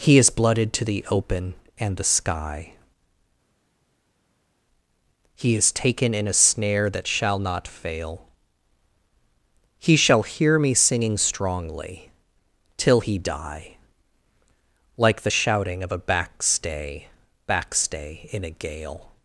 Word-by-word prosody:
He 145 -3 +7
is 125 -5 +8
blooded 115 -1 0
to 120 - -2
the 105 -3 -5
open 95 -2 -3 0.3
and 105 -5 -4
the 100 +2 +2
sky, 80 -3 -3 2.6
He 120 -2 0
is 110 - +5
taken 125 -2 -1
in 105 -1 -3
a 100 - -5
snare 105 -2 +4
that - - -8
shall 100 -1 -1
not 90 -3 -6
fail, 80 0 -10 1.6
He 165 - +4
shall 125 -7 +5
hear 155 -1 +1
me 140 -4 +1
singing 115 -2 +4
strongly, 90 -4 -4 0.7
till 120 -3 +4
he 105 -3 -5
die, 75 -2 -10 1.2
Like - - +2
the - - -3
shouting 95 -3 0
of 90 - -9
a 90 - -4
backstay 80 -4 -2 0.4
backstay 75 +3 -3
in 105 -4 -8
a 80 - -9
gale. 80 -2 -12
100 Hz, 120 wpm, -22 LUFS, 80-115 Hz, 2.6 s, is